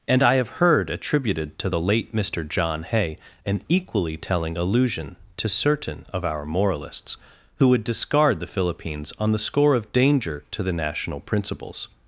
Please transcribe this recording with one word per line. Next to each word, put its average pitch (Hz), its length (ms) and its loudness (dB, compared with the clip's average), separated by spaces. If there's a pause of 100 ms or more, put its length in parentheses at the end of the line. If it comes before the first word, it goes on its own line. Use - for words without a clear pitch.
And 127 160 4
I 127 120 4
have 127 260 -2
heard 135 280 4
attributed 85 680 -2
to 98 100 -2
the 87 140 0
late 104 340 0
Mister 98 300 -2
John 80 400 -2
Hay 90 340 -2 (260)
an 101 220 -2
equally 98 500 0
telling 82 400 -2
allusion 98 600 0 (180)
to - 140 -2
certain 147 640 -2
of 90 100 -2
our 78 220 -2
moralists, 82 720 -2 (400)
who 135 100 6
would 123 160 4
discard 120 560 0
the 82 80 -8
Philippines 80 720 -4
on 107 140 2
the 107 120 0
score 143 300 4
of 113 160 -2
danger 123 640 2
to - 100 -4
the 90 100 2
national 76 460 -4
principles. - 680 -4 (180)